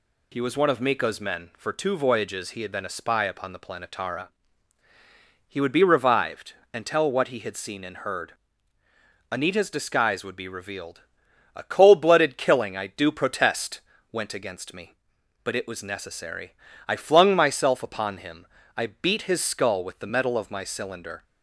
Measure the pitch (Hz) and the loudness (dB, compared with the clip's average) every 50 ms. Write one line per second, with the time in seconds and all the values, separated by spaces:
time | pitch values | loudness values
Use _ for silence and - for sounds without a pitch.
0 | _ _ _ _ _ _ - 123 120 123 - 135 147 147 131 107 123 135 139 - | _ _ _ _ _ _ -6 -4 -4 -4 0 0 0 0 0 0 0 -2 0 0
1 | 127 113 101 - 104 98 90 85 87 85 _ _ - 107 101 - - 196 202 160 | 0 -2 -2 -4 -6 -6 -6 -6 -8 -16 _ _ -8 -8 -8 -4 -4 -4 -2 0
2 | 139 127 120 110 104 95 101 95 87 - - 117 107 98 101 98 95 90 - - | 2 2 2 2 0 -2 -6 -8 -8 -8 -8 -8 -8 -6 -6 -8 -8 -8 -12 -8
3 | _ 117 117 110 104 95 90 - - 95 90 87 - - 92 87 90 - - - | _ -2 0 0 0 -2 -4 -8 -14 -14 -14 -16 -14 -14 -12 -12 -12 -12 -10 -8
4 | 95 92 87 87 92 - _ _ _ _ _ _ _ _ _ _ _ _ _ - | -8 -6 -6 -8 -12 -14 _ _ _ _ _ _ _ _ _ _ _ _ _ -20
5 | - - - - _ _ _ _ _ _ _ 139 139 139 123 156 190 185 165 139 | -20 -20 -20 -20 _ _ _ _ _ _ _ -2 -2 2 4 4 6 6 6 4
6 | 117 127 120 104 82 80 78 - - - - _ _ _ - 113 104 - - 156 | 6 4 4 4 2 -2 -6 -14 -18 -20 -20 _ _ _ -12 -12 -10 -4 0 0
7 | 156 147 123 131 127 123 120 113 - 110 98 - - - 104 98 92 92 90 - | 0 2 2 0 -2 -2 -6 -10 -10 -10 -10 -10 -10 -10 -12 -12 -12 -14 -14 -12
8 | - 104 95 87 82 - - _ _ _ _ _ _ _ _ _ _ _ _ _ | -10 -8 -8 -8 -10 -12 -18 _ _ _ _ _ _ _ _ _ _ _ _ _
9 | _ _ _ _ _ _ 120 123 147 175 190 220 196 - - 147 - - - 135 | _ _ _ _ _ _ -4 0 0 0 0 0 -2 -2 -4 -8 -8 -2 0 2
10 | 117 110 101 92 - 98 92 98 92 92 92 92 87 98 98 95 85 85 87 - | 2 2 0 -2 -8 -14 -12 -12 -12 -12 -12 -12 -12 -12 -12 -12 -12 -14 -16 -20
11 | _ _ _ _ _ _ _ _ _ _ _ - - _ - - 190 202 202 156 | _ _ _ _ _ _ _ _ _ _ _ -18 -12 _ 6 10 12 12 10 10
12 | 143 160 170 165 160 143 - - - - 156 127 110 98 95 95 95 98 _ - | 8 6 8 8 6 4 0 -4 2 4 4 4 2 -4 -6 -8 -10 -10 _ 2
13 | 147 151 151 - 139 127 - - 135 117 - - - - - - _ _ _ _ | 2 2 2 2 -2 -2 2 4 2 2 4 0 -6 -8 -10 -14 _ _ _ _
14 | _ _ - 113 107 - - 101 92 98 90 90 - - - 92 85 _ _ _ | _ _ -8 -8 -8 -6 -10 -12 -12 -12 -14 -14 -16 -16 -16 -16 -18 _ _ _
15 | _ _ _ _ _ _ _ _ _ 117 113 123 - - 113 - 104 98 101 92 | _ _ _ _ _ _ _ _ _ -6 -6 -4 -6 -6 -12 -12 -8 -10 -10 -10
16 | - - - - - 82 87 90 90 - _ _ - - - - - - 107 104 | -10 -14 -14 -12 -12 -10 -12 -12 -14 -16 _ _ -20 -20 -20 -16 -6 -6 -6 -6
17 | - - 147 165 185 202 196 180 156 143 - - - 139 127 - - - - - | -2 6 6 8 8 8 6 4 2 2 2 0 0 0 0 0 -6 -10 -6 -4
18 | 107 104 98 87 98 87 82 85 92 _ _ - _ _ _ - 117 110 98 _ | -4 -4 -6 -8 -14 -16 -16 -16 -20 _ _ -20 _ _ _ -6 -6 -6 -6 _
19 | - 175 208 214 - - 180 160 - - - - 139 120 104 92 90 92 - _ | -4 -2 -2 -2 -2 -4 -2 -2 -2 -4 0 2 2 2 2 0 -4 -8 -10 _
20 | - 101 117 127 127 127 123 113 98 - 104 98 95 - - - 107 95 92 87 | -10 -4 -2 -2 0 0 -2 -4 -6 -6 -10 -10 -8 -8 -8 -8 -8 -10 -10 -12
21 | 85 85 82 82 _ _ _ _ | -12 -14 -14 -14 _ _ _ _